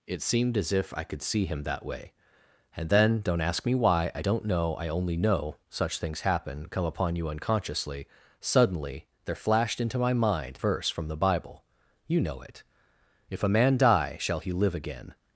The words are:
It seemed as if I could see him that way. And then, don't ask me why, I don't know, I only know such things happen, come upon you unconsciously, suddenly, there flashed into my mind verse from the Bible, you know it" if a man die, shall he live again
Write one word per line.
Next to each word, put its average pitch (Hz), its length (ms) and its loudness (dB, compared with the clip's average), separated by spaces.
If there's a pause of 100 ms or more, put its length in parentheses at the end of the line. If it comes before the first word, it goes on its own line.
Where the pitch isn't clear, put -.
It 87 140 -4
seemed 120 360 0
as 87 140 0
if 95 260 0
I 80 60 -4
could - 180 -8
see 104 240 0
him 76 180 -4
that 71 220 -4
way. 67 280 -8 (640)
And 80 140 -4
then, 107 320 6
don't 85 200 2
ask 85 240 -2
me 123 100 2
why, 90 400 4
I - 60 -4
don't 101 260 0
know, 85 300 0
I 82 140 -4
only 87 280 0
know 85 400 0 (120)
such - 300 -4
things 78 220 -6
happen, 78 480 -2
come 90 160 -2
upon 85 300 0
you 82 140 -2
unconsciously, 76 800 -4 (340)
suddenly, 80 680 0 (180)
there 87 100 -2
flashed 110 460 0
into 117 180 -2
my 123 140 0
mind 92 460 0
verse - 340 -2
from 78 180 -6
the 78 80 -4
Bible, 87 480 0 (420)
you 165 140 0
know 80 220 -2
it" - 200 -18 (680)
if 98 140 -2
a 101 40 2
man 120 280 4
die, 92 420 4
shall 85 220 -2
he 92 120 -4
live 90 220 2
again 69 400 -8 (220)